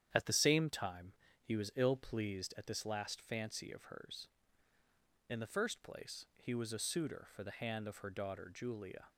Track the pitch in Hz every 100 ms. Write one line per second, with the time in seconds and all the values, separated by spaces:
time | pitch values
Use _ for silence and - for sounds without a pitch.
0 | _ 110 - - 147 156 160 - 98 90
1 | 90 - - _ - 110 104 - 127 131
2 | - 113 104 98 - - - - 107 104
3 | 104 - - 113 110 - - - - 50
4 | - - - _ _ _ _ _ _ _
5 | _ _ - 120 113 196 226 - - -
6 | - - - - - 120 113 110 - 175
7 | 151 - - - 101 - 117 110 104 -
8 | 101 95 98 95 92 90 123 110 95 -
9 | -